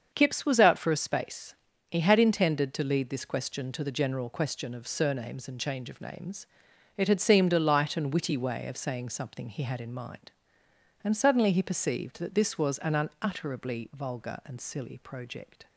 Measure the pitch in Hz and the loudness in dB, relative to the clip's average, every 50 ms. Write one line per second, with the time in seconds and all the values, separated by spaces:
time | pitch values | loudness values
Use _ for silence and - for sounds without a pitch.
0 | _ _ _ - 285 285 - - - 294 262 220 214 180 - - - 165 156 147 | _ _ _ 2 2 2 2 -2 0 2 6 8 8 8 8 6 0 0 0 0
1 | - - - 131 - - - - - - - _ _ _ _ _ _ _ - 170 | -2 -2 -2 -2 -2 -6 -12 -16 -16 -18 -20 _ _ _ _ _ _ _ -4 0
2 | 156 190 214 214 233 226 208 - 196 165 156 143 143 135 - - 147 135 139 139 | 6 6 6 8 8 4 4 4 2 2 4 2 0 -2 0 -4 0 0 2 0
3 | 131 123 139 135 - - - 131 - - - - 127 131 127 - 147 143 123 135 | 0 -2 -4 -6 -4 -4 -4 -4 -4 -4 -6 -6 -6 -6 -6 -4 -4 -4 0 0
4 | 143 131 131 131 123 120 - - 160 139 - - - 120 123 120 113 - - - | 0 0 0 -4 -6 -6 -4 -4 -4 -4 -4 -8 -8 -8 -8 -10 -10 -10 -2 0
5 | 160 143 139 131 113 117 127 135 - - 131 123 - 151 135 131 123 120 - - | 0 0 0 -2 -6 -8 -10 -10 -10 -10 -8 -6 -6 -4 -4 -6 -8 -12 -12 -12
6 | - - - - - 175 202 - - _ _ _ _ _ _ _ _ _ _ - | -12 -12 -10 -10 -10 -10 -10 -10 -14 _ _ _ _ _ _ _ _ _ _ -2
7 | 196 185 208 180 - - 208 196 185 180 175 165 156 156 147 143 147 151 - 165 | 2 2 2 2 6 6 8 8 8 6 4 4 4 6 4 4 4 2 -2 -2
8 | 151 139 139 170 - - 151 123 123 127 117 120 123 123 127 - - 147 131 123 | -2 0 0 0 0 0 -2 -2 -2 -2 -4 -4 -6 -8 -8 -6 -6 -4 -4 -4
9 | 123 120 - - 135 120 - - 127 117 104 - 139 120 131 120 117 113 123 127 | -6 -8 -8 -8 -8 -8 -8 -12 -12 -10 -6 -6 -4 -4 -4 -6 -6 -8 -8 -8
10 | 120 117 - - _ - _ _ _ _ _ _ _ _ _ _ _ _ _ _ | -10 -10 -12 -14 _ -20 _ _ _ _ _ _ _ _ _ _ _ _ _ _
11 | - 208 214 - - 285 254 247 220 202 175 185 185 - 185 - - 151 123 - | -2 -2 0 4 4 4 6 6 4 4 4 2 2 0 -4 -2 0 -2 -2 -2
12 | - 131 _ - 175 - - 202 220 - - - 151 143 139 - - 160 151 151 | -4 -8 _ -8 -8 -2 2 0 0 2 0 0 0 0 0 -2 -2 0 0 0
13 | 151 - _ _ - 208 - - - 147 131 123 - 127 123 117 113 - - 135 | 0 -2 _ _ -4 -4 -4 -4 -8 -8 -8 -6 -6 -6 -6 -6 -6 -10 -10 -8
14 | 139 131 123 117 - 113 - - _ 143 127 120 - - - 139 123 - - 123 | -6 -6 -6 -6 -8 -8 -10 -10 _ -12 -12 -10 -12 -8 -8 -8 -8 -8 -12 -14
15 | _ - - 127 123 117 - - - _ - _ - _ _ | _ -12 -12 -12 -12 -10 -12 -14 -14 _ -20 _ -20 _ _